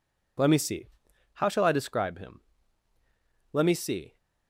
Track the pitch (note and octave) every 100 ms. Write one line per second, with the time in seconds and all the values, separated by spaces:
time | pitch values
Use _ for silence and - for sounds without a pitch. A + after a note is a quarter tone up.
0 | _ _ _ - C#3+ D3+ - F#2+ - _
1 | _ _ _ - G3+ G#3+ F3+ C#3 - A#2
2 | F#2 F2 - - _ _ _ _ _ _
3 | _ _ _ _ _ C#3+ E3 E3+ - G2+
4 | C#2 _ _ _